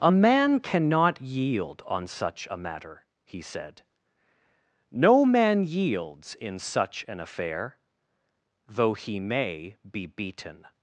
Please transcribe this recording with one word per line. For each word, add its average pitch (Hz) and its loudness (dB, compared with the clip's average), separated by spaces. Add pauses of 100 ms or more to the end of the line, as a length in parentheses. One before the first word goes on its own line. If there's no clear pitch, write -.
'A 165 6
man 262 6
cannot 160 2
yield 131 -4
on 90 -4
such - -6
a 95 -8
matter,' 82 -12 (200)
he 87 -14
said. 76 -12 (1080)
'No 226 6
man 220 4
yields 98 -4
in 98 -8
such - -4
an 98 -10
affair, 85 -8 (880)
though 110 2
he 104 -6
may 98 -6 (140)
be 95 -8
beaten.' 82 -12 (180)